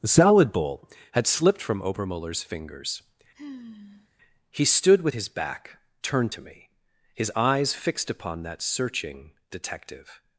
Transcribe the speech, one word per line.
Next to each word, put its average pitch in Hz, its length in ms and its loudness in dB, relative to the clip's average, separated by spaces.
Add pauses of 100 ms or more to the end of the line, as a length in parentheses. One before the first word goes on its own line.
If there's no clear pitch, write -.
The - 60 -4
salad 175 440 8
bowl 71 380 -4 (220)
had 120 160 2
slipped 185 340 2
from 98 220 -2
Obermuller's 90 580 -4
fingers. 73 600 -10 (1500)
He - 140 -2
stood 185 380 6
with 156 140 -2
his 110 180 -8
back - 480 -8 (240)
turned 123 320 0
to - 100 -14
me, - 280 -20 (440)
his 110 220 -4
eyes 135 380 2
fixed - 360 -4
upon 85 320 -8
that 82 180 -10
searching 76 760 -6 (160)
detective. - 720 -14 (160)